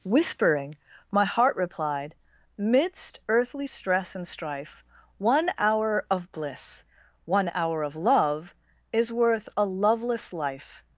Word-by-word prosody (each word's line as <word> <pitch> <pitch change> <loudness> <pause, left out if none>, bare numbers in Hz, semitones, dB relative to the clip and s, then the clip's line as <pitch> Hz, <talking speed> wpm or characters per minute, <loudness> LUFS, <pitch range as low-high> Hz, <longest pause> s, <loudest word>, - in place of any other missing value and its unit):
Whispering, 170 - +3 0.4
my 205 0 +4
heart 240 +7 +3
replied:" 150 -5 -4 0.4
Midst 260 - +1
earthly 245 +5 +1
stress 185 -8 0
and 180 -1 -7
strife, 150 -4 -5 0.3
One 285 - +3
hour 215 0 +2
of 185 -2 -2
bliss, 150 -4 -5 0.4
one 190 +1 +1
hour 165 -3 -1
of 150 +1 -5
love, 160 - +2 0.4
Is 230 +1 +2
worth 230 -2 +1
a 210 - +4
loveless 225 +4 0
life! 140 -5 -7
195 Hz, 120 wpm, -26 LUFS, 160-230 Hz, 0.4 s, my